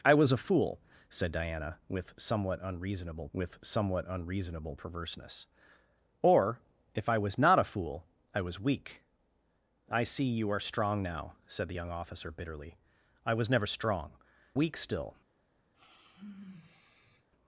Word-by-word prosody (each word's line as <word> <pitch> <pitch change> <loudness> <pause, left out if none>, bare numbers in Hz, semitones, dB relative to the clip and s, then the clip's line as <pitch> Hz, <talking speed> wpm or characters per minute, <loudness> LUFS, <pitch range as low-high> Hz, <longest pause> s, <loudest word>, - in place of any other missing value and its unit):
I 145 - +10
was 150 -2 +8
a 130 - +5
fool," - - +2 0.3
said 90 - +1
Diana, 80 0 -4
with 95 -1 -6
somewhat 95 -6 +1
unreasonable 90 -4 -6
with 90 -1 -5
somewhat 100 -5 0
unreasonable 85 -4 -6
perverseness. 85 -1 -7 0.8
"Or, - - +7 0.3
if - - -5
I 115 -1 +5
was 100 -1 -1
not - - +9
a - - +7
fool, - - -6 0.3
I 105 - +1
was 90 +2 -5
weak." 140 +4 -2 0.9
"I 115 +2 +3
see 140 +3 +6
you 115 -4 0
are 100 -1 0
strong 105 -2 0
now," 85 -4 -6
said - - -2
the 90 - -8
young 85 -1 -6
officer 85 -1 -6
bitterly. 80 -4 -11 0.5
"I 115 - +3
was 115 +1 +1
never 120 -5 +4
strong; 100 -7 -1 0.4
weak 150 +4 +1
still. - - -3
95 Hz, 135 wpm, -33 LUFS, 85-110 Hz, 0.9 s, I